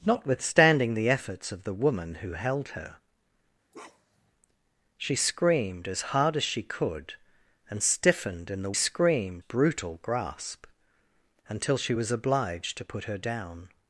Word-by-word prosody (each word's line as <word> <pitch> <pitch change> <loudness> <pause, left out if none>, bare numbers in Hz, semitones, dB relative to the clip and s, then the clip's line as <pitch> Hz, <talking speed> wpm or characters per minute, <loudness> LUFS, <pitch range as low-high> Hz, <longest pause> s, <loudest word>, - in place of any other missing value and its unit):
Notwithstanding 150 - +5
the 110 +3 +2
efforts 115 -9 -3
of 95 -3 -11
the 100 -2 -6
woman 95 - -1
who 85 +3 -10
held 130 - -3
her, - - -11 2.0
she - - -2
screamed 115 - +1
as 95 -1 -4
hard 145 +4 +3
as 145 - -1
she - - -1
could - - -5 0.6
and 105 0 -8
stiffened 100 - +2
in 95 -1 -6
the 100 0 -5
screamed 100 - +1
brutal 100 - -1
grasp 120 -1 -6 0.8
until 110 +6 -1
she 125 - -1
was 115 0 -2
obliged 120 -7 -1
to - - -9
put - - -9
her 100 -2 -6
down. 95 -5 -8
115 Hz, 135 wpm, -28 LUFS, 95-135 Hz, 2.0 s, Notwithstanding